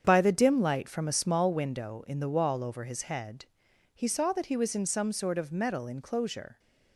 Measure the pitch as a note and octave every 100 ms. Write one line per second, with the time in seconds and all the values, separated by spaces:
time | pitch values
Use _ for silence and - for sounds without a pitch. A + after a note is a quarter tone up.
0 | - F#3 F#3+ F3+ B3+ C#4+ E3+ C#3 - -
1 | D#3 - - E3+ F#3 D#3+ C#3 B2+ A2 A2
2 | - C#3+ C#3+ D#3 D#3+ C3 B2 B2 A#2+ B2
3 | - D3 A2 B2 - _ _ _ _ _
4 | A#3+ - D#4+ F#4+ D#4+ B3+ A3+ G#3 F#3+ G#3+
5 | G#3+ G#3 F#3 F3 D3+ E3+ A#3+ E3 A#2+ B2+
6 | - A#3 A#3 - - - _ _ _